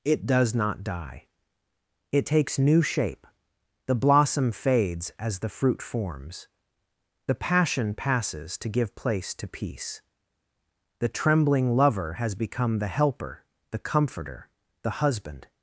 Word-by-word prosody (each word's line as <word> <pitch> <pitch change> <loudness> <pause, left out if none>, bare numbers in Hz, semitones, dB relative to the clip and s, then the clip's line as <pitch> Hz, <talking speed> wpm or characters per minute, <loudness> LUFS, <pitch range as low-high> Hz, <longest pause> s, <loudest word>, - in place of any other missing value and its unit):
It 155 +1 +1
does 125 -3 +3
not 105 -4 -1
die, 85 -11 -8 0.8
it 140 -1 +2
takes 150 -1 +2
new 145 +5 +6
shape. 155 - -2 0.6
The 130 - +2
blossom 140 0 +4
fades 105 -7 0
as 105 -3 -4
the 110 - -4
fruit 125 +5 0
forms. 90 - -7 0.8
The - - +1
passion 145 -12 +1
passes 105 - -2
to - - -6
give 115 -1 -1
place 105 -8 -3
to - - -9
peace. - - -8 1.0
The 120 - +1
trembling 140 -3 +3
lover 100 - +3
has 110 +4 -3
become 115 +2 -2
the 105 0 -2
helper, 145 +4 -1 0.3
the 110 - -5
comforter, 90 - -2 0.3
the - - -4
husband." 100 - -2
120 Hz, 130 wpm, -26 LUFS, 100-140 Hz, 1.0 s, new